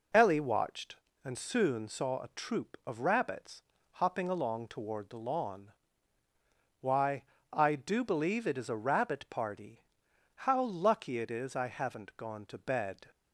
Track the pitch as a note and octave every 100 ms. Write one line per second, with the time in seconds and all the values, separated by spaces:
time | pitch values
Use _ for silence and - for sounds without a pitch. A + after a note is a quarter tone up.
0 | _ G#3 A3+ D3+ C#3 G#2+ - - - -
1 | _ _ C#3 B2+ - B3 F#3 A#2 A2 -
2 | C3+ C3 - - - A3 - - - A2+
3 | D3 A3+ - - - - _ _ _ -
4 | F3+ F#3 F3+ F3+ B2 A2+ A2+ - G#2+ G#2+
5 | G2+ A#2 A2+ D#3 A#2 F#2+ G2+ _ _ _
6 | _ _ _ _ _ _ _ _ C3 C3+
7 | C#3 C#3 _ _ _ - D3+ D3 B2+ A3
8 | A#3+ D#3+ D#3+ A3+ A3 C3 A#2+ A2+ A#2+ D#3+
9 | A#3 C#3 - - A2 G2+ G#2+ A2+ _ _
10 | _ _ _ - - C4 B3+ F3 G3 A3
11 | - A#2+ A2+ A#2 B2+ C3+ B2 - C3 A#2
12 | G2 - A#2 G#2+ G2+ A2+ - B2+ G2+ F#2
13 | - _ _